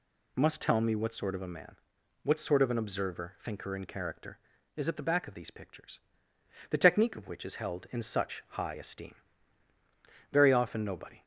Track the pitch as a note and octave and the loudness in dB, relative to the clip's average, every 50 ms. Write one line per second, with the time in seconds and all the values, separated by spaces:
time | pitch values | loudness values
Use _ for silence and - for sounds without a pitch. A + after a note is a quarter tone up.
0 | _ _ _ _ _ _ _ B2+ C#3 D#3 - - - - A#2 A2 A2+ A2+ A2 G#2+ | _ _ _ _ _ _ _ 2 2 2 2 2 2 2 2 4 4 2 0 0
1 | G#2+ A2 - - - G2 F#2 F#2 F#2+ F2+ F2 D#2+ D2+ - - _ _ _ _ _ | -2 -4 -4 -2 -4 -2 -2 -4 -6 -6 -8 -10 -12 -14 -18 _ _ _ _ _
2 | _ _ _ _ _ C3+ D3+ - - - D3 C3+ C3+ A#2+ A#2+ A#2 A2 G#2 F#2 G2 | _ _ _ _ _ 0 0 0 2 2 4 4 4 4 2 -2 -2 -2 -2 -2
3 | G2 F#2+ F2 - F2 F2+ - _ - A#2+ G#2+ - - G2+ F#2+ F#2+ F#2+ - - G2 | -2 -2 -2 -6 -8 -8 -10 _ -8 -6 -6 -6 -4 -6 -4 -6 -6 -6 -6 -4
4 | F#2 E2+ - _ - - G2+ _ _ _ _ _ _ _ _ D#3 C#3 D3+ D3 - | -4 -4 -6 _ -14 -16 -16 _ _ _ _ _ _ _ _ -4 -4 -4 -4 -4
5 | C#3+ D#3+ E3 F3 - - F#2+ G2+ E2+ - _ - F#2 _ - - - - - - | -4 -2 -2 -2 -4 -6 -12 -12 -14 -14 _ -16 -18 _ -18 -20 -20 -20 -20 -20
6 | _ _ _ _ _ _ _ _ _ _ _ - - - - D3 - F3+ - G3+ | _ _ _ _ _ _ _ _ _ _ _ -20 -6 -6 0 6 6 6 8 6
7 | A3+ A#3+ - - G2 F#2 F2 - - G2 - - A2+ G2 F2 F#2 - - - A#2+ | 0 0 -2 -10 -10 -10 -10 -8 -8 -8 -6 -4 -4 -4 -4 -6 -8 -6 -6 -4
8 | A2+ - - - - - - - - _ - - F2+ D#2+ D#2 D2+ - - - - | -4 0 0 0 0 -2 -6 -14 -14 _ -4 -4 -4 -4 -4 -8 -10 -10 -10 -10
9 | E2 D2+ - _ _ _ _ _ _ _ _ _ _ _ _ _ _ _ _ _ | -12 -14 -14 _ _ _ _ _ _ _ _ _ _ _ _ _ _ _ _ _
10 | _ - - - - _ - D3 C#3+ C#3 C3 B2 B2 A#2 - A2 G#2+ G#2 F#2+ F2 | _ -20 -20 -20 -18 _ 4 6 8 8 8 6 4 2 -2 -4 -2 -2 -4 -6
11 | - - - - _ | -8 -14 -14 -20 _